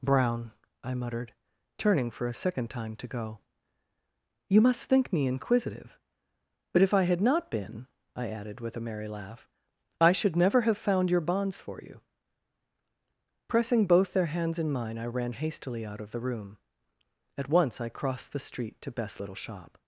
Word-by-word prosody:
"Brown," 120 -4 +2 0.3
I 130 +1 -4
muttered, 120 -1 -5 0.4
turning 175 - +3
for 120 +1 -4
a 120 - -4
second 125 -5 -3
time 110 -3 -6
to 125 - -9
go. 110 -3 -6 1.1
"You 200 +2 +8
must 245 +2 +4
think 265 -5 +3
me 145 -6 +2
inquisitive, 230 - -1 0.7
but 175 - +6
if 195 - +6
I 195 -2 +5
had 180 0 +2
not 280 +10 +2
been," 110 +2 -6 0.3
I 125 -1 -4
added 105 +1 -8
with 115 -1 -7
a 115 -1 -5
merry 110 -2 -6
laugh, 105 +1 -10 0.5
"I 165 +1 +9
should 185 -1 +2
never 190 +8 +5
have 225 -2 +2
found 185 -3 +1
your 175 -1 +4
bonds 190 +4 -1
for - - -10
you." - - -17 1.5
Pressing 230 -1 +3
both 180 +1 +5
their 185 -2 +3
hands 165 +1 -2
in 160 -2 -1
mine 115 -4 -3
I 115 - -5
ran 120 0 -3
hastily 125 -4 -5
out 105 0 -9
of 105 0 -11
the 120 - -4
room. 110 -5 -6 0.8
At 140 -1 -5
once 160 -6 +3
I 120 -1 -4
crossed 130 +2 -5
the 140 -1 -4
street 115 -2 -7
to - - -7
Bess' 115 -5 -6
little 100 -1 -8
shop. 95 -6 -10
130 Hz, 180 wpm, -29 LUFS, 115-180 Hz, 1.5 s, I